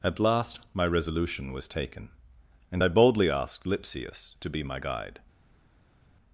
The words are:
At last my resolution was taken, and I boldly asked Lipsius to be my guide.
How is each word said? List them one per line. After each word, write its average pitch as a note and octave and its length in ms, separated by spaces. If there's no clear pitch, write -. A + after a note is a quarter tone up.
At F2 160
last A2+ 540
my F2 140
resolution E2 640
was C2+ 140
taken, A#1 420
and F#2 120
I F#2 60
boldly G#2+ 420
asked C2+ 360
Lipsius - 760
to D#2+ 100
be D2+ 120
my C2+ 160
guide. A1+ 440